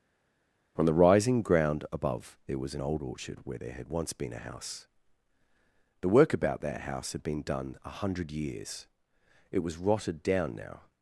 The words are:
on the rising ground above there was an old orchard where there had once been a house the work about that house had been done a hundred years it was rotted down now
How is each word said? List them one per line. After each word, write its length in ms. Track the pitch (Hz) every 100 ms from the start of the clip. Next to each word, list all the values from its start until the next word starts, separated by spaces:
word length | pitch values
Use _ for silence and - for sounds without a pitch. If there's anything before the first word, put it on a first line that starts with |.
| _ _ _ _ _ _ _ -
on 60 |
the 80 | 82
rising 480 | 80 87 104 117 123
ground 440 | - 82 78 76 -
above 480 | 78 73 60 - - -
there 120 | 67
was 160 | 67
an 80 | 67
old 200 | 69 76
orchard 400 | 67 - - -
where 140 | - 60
there 160 | 60
had 140 | 62 62
once 240 | 82 78
been 200 | - 67
a 80 | 57
house 480 | 60 62 - - - _ _ _ _ _ _ _ _ _ _ _
the 80 | 90
work 260 | 113 156
about 280 | 87 78 65
that 200 | 76 60
house 300 | - 65 -
had 100 | 71
been 200 | 76 76
done 360 | 71 69 67 64
a 60 | -
hundred 420 | - 98 90 80
years 560 | 76 73 55 50 - - _ _ _ _ _ _
it 80 | 95
was 180 | 85 82
rotted 460 | 92 107 - 80
down 320 | 95 95 76
now 280 | 53 50 50 _ _